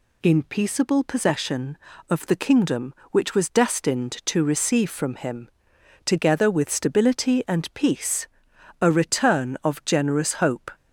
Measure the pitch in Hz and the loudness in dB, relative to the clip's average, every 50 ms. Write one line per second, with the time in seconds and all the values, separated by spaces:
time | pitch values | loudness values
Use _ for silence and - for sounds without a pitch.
0 | _ _ _ _ - 180 160 156 143 _ - 208 208 202 - - 262 - 277 277 | _ _ _ _ 2 4 4 4 0 _ -4 -4 -4 -2 -2 -4 -2 0 0 -2
1 | 262 - - 247 - 180 147 - - - 147 127 127 135 151 _ _ - - - | 0 -2 -6 -2 0 0 0 -2 -4 -6 -6 -6 -6 -8 -10 _ _ -20 -20 -20
2 | - _ 175 - - - 185 - - - 277 247 196 147 131 120 123 131 - _ | -4 _ -4 -4 0 -4 -4 -2 2 4 4 4 4 2 -2 -4 -6 -10 -14 _
3 | - _ - 202 - - - 208 175 - _ 233 240 233 - - - 151 131 123 | -18 _ 0 0 0 2 -2 -2 -2 2 _ 2 2 2 -2 -4 -2 -2 -2 -2
4 | 123 123 - - _ - - 180 156 147 151 - - - 247 240 214 170 - - | -4 -6 -8 -8 _ -2 0 0 0 0 0 -2 0 0 2 0 0 0 -2 -6
5 | - 131 123 - - 127 120 120 120 _ _ _ _ _ _ _ _ _ _ _ | -6 -6 -6 -6 -8 -8 -8 -8 -14 _ _ _ _ _ _ _ _ _ _ _
6 | _ - 185 165 - 160 156 156 220 214 190 156 143 - - - - 143 - 208 | _ -2 -2 2 4 2 2 4 2 2 2 2 0 0 -2 -2 -2 0 2 4
7 | 220 247 247 - - 262 254 254 - - 185 165 165 - _ - - 277 - - | 4 4 2 2 0 0 0 0 0 0 -2 -2 -2 -6 _ 0 0 0 0 0
8 | - - - - - _ _ _ _ _ _ _ - - - _ 180 170 156 165 | -4 -6 -6 -6 -8 _ _ _ _ _ _ _ -20 -20 -4 _ 2 2 4 2
9 | 165 _ - - 254 254 196 143 127 127 131 - - 156 143 - _ - 175 147 | 0 _ -2 2 2 2 2 2 0 -4 -6 -2 -2 -4 -4 -2 _ -2 0 0
10 | 143 143 143 147 156 - - - 180 147 120 - _ - - _ _ _ | 2 2 0 0 -2 -2 -2 0 0 0 0 -2 _ -18 -20 _ _ _